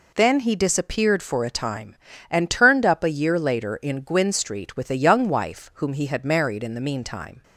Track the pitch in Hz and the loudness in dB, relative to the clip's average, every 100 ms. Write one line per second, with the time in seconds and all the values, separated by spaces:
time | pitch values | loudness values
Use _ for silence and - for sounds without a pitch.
0 | _ - 226 277 233 208 185 - - - | _ 2 4 4 0 0 2 0 -2 0
1 | 214 196 - 127 117 - 120 107 104 - | 0 0 -2 -4 -4 -4 -6 -8 -12 -20
2 | - - - 170 170 - 247 269 226 160 | -20 -20 -4 -2 0 6 6 6 4 2
3 | 170 147 156 170 147 120 101 107 143 135 | 0 0 0 2 0 -2 -2 -6 -6 -6
4 | 135 175 196 196 - 101 190 - 123 131 | -2 0 2 -2 -6 -8 -8 -8 -6 2
5 | 147 226 240 131 87 - - - 143 139 | 4 4 2 -2 -2 -8 -20 -6 -6 -4
6 | 143 139 135 160 143 104 117 117 139 135 | -4 -4 -2 0 0 -4 -6 -6 -4 -6
7 | 117 104 80 90 _ | -8 -10 -12 -16 _